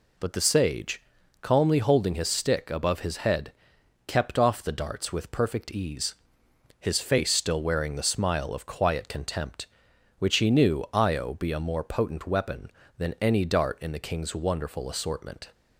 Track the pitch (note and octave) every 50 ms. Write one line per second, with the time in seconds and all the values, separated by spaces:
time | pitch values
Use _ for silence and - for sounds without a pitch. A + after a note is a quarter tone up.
0 | _ _ _ _ - F2+ - F#2 - - - D3+ C3 E2 C#2 A1+ A1+ - - -
1 | _ _ _ _ _ _ _ _ - - B2+ C#3 D#3 D#3 D#3 D3 A2 C#3 C#3+ C3+
2 | F#2+ F#2+ E2+ D#2+ E2 - - - - - A2 - - - D#2 D#2+ D#2+ F2 F2+ -
3 | - E2+ E2+ - - A2+ F2+ D2+ D2 - _ _ _ _ _ _ _ _ _ _
4 | _ - - B2 A#2+ - - C3 A#2+ A#2+ A#2 - - F2 D2+ - D2 - - -
5 | - - - E2 - - - - A#2 A2 - A#2 - - - G2+ F#2+ D#2+ D2 -
6 | - - - _ _ _ _ _ _ _ _ _ _ _ _ _ - G2 E2+ -
7 | - - C3+ B2+ D#2 - - - - - E2 D#2 D#2 D#2+ E2 D#2 D2+ D2+ C#2+ D2
8 | - - - - G2 F2+ E2+ D2+ C2+ A#1+ - - - - - - G2 F2 D#2+ C#2+
9 | - _ - D2 C#2+ - - F#2 D2+ C2+ - - - _ _ _ _ _ _ _
10 | _ _ _ _ G2 G2 - - A2+ A2 A#2+ D3 C#3+ F#2+ D#2 C#2 - - - G#2+
11 | A2+ G2 D#2+ C2+ A#1+ B1 D2 - F2 E2 D#2 D2+ E2 E2 E2 E2 D#2 _ - -
12 | A2+ D#2+ D#2+ - - F2+ F#2+ F#2+ - - - - - - _ - - - _ -
13 | E2+ E2+ - _ G#2+ A2+ A2+ G#2 F#2 E2 G2 F2 D2+ C2 - - E2+ D#2+ D2+ D2+
14 | - - F2 E2 D#2+ - - D#2+ D#2+ F#2 F2+ D#2+ D2 C#2+ - - B1+ C2 - -
15 | - E2 D2+ - - - - - - - _ _ _ _ _